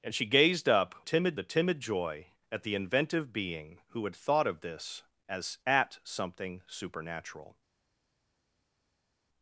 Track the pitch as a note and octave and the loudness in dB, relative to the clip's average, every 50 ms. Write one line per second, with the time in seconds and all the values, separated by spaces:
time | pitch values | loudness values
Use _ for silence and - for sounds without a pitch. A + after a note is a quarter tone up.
0 | - A2+ G#2 - A#2+ G#2 B2+ C#3 D3+ E3+ F#3 E3 - C#3 A#2 G2 F#2 - - - | -6 -6 -4 -4 -2 4 6 8 8 6 4 2 4 6 6 6 6 2 -4 -16
1 | - - - E3 F3+ F3+ D#3 G2 F#2 - - D#3+ E3+ F3+ F3 C#3+ B2 A2+ G#2 F#2 | -6 0 0 2 2 2 -2 -2 -8 0 0 2 2 2 0 -2 -2 -2 -2 0
2 | F2 E2 D2+ D2 - - _ _ _ _ A2+ G#2 - A2 G2+ G2 G2 F2+ B2 C3+ | 0 -2 -6 -8 -14 -20 _ _ _ _ -8 -6 -4 -2 -2 -2 0 2 2 2
3 | D#3 D3+ - E3 D3+ C3 G2+ A2+ F#2+ F2+ E2 D#2 D2+ D#2 F2 - _ _ - F#2 | 2 2 -2 -4 -4 -4 -6 -4 -4 -4 -6 -8 -10 -14 -18 -20 _ _ -6 -4
4 | G#2 G2 F2+ - - - C#3+ D3+ D3 A#2 F2 D#2 - E2+ D#2+ D#2 - - - - | -4 -4 -6 -4 -2 2 2 2 2 0 -2 -4 -8 -10 -10 -10 -12 -12 -12 -14
5 | - _ _ _ _ - G2 F#2 F2+ - - - _ B2+ C3+ C3+ A#2+ - - - | -16 _ _ _ _ -8 -8 -6 -6 -8 -10 -4 _ 2 4 4 2 0 -6 -20
6 | _ - - - G2 F2+ F2 - G2+ F#2 F2+ F#2 _ - - - G2 D#2+ - E2 | _ -10 -6 -6 -6 -6 -6 -8 -8 -8 -8 -10 _ -16 -12 -10 -10 -8 -8 -8
7 | D#2+ E2 E2+ E2 - - - D#2 C#2+ - - _ _ _ _ _ _ _ _ _ | -8 -8 -8 -8 -10 -12 -14 -14 -16 -18 -20 _ _ _ _ _ _ _ _ _
8 | _ _ _ _ _ _ _ _ _ _ _ _ _ _ _ _ _ _ _ _ | _ _ _ _ _ _ _ _ _ _ _ _ _ _ _ _ _ _ _ _
9 | _ _ _ _ _ _ _ _ | _ _ _ _ _ _ _ _